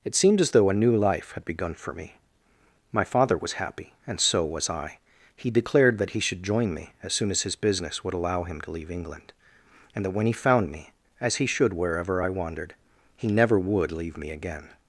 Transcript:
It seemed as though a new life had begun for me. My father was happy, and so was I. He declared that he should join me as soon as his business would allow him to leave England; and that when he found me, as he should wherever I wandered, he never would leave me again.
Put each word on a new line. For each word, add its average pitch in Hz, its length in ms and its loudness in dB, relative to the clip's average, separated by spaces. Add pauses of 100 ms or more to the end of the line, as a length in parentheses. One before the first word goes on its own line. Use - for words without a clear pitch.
It - 120 -8
seemed 196 260 6
as 147 100 2
though 101 180 6
a 98 40 2
new 113 220 4
life 101 400 0
had - 100 -10
begun 85 300 -6
for - 180 -10
me. - 240 -14 (760)
My 107 120 2
father 123 340 2
was - 160 -6
happy, - 400 -10 (140)
and 101 120 -8
so - 240 2
was 80 240 -4
I. 76 300 -6 (380)
He - 160 -6
declared 120 480 4
that 98 120 0
he 110 80 -4
should 90 240 -4
join 104 300 0
me 80 200 -10 (100)
as - 100 -6
soon 107 160 -2
as 85 140 0
his 95 120 -4
business 92 480 -2
would 92 120 -4
allow 87 280 -2
him 80 180 -10
to - 100 -10
leave 82 180 -10
England; 87 420 -10 (640)
and 104 80 -4
that 95 120 -4
when 107 100 0
he 113 80 2
found 113 380 2
me, 76 180 -14 (300)
as 120 160 -2
he 139 100 0
should 120 280 2
wherever 87 480 -2
I 90 100 0
wandered, 82 460 -6 (380)
he - 140 -6
never 107 320 4
would 92 320 0
leave 82 240 -6
me 78 160 -10
again. 78 380 -10 (200)